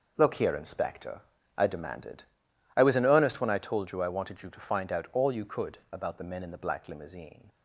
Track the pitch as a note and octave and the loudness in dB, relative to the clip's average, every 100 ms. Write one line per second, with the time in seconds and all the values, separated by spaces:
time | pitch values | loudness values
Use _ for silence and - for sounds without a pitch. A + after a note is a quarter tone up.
0 | _ - D3 - G#2 D2 D2+ - C#2+ - | _ 4 4 6 0 0 -6 -4 -4 -4
1 | A#1 G1+ _ _ _ - G2+ F2+ D#2+ A1+ | -12 -12 _ _ _ 0 0 0 -8 -10
2 | A#1 - - _ _ _ _ - C3+ B2+ | -12 -16 -20 _ _ _ _ 4 6 6
3 | B2+ D#3 C#3+ - A#2 G2+ - A2 F#2 F#2 | 6 6 6 2 0 0 0 -4 -4 -4
4 | F2+ F#2 F#2+ F2+ F#2 - - G2+ F#2 F2+ | -2 -2 -6 -10 -14 -16 -2 -2 0 -4
5 | E2 B2+ C#3 A#2+ G#2 - D#2 - _ - | -2 0 0 0 -6 -6 -6 -8 _ -8
6 | F2+ - F2 F2+ F2 E2+ F2 D2 - D#2 | -6 -6 -8 -8 -8 -8 -6 -6 -8 -14
7 | D2+ F2+ D#2 - - _ | -12 -14 -16 -20 -20 _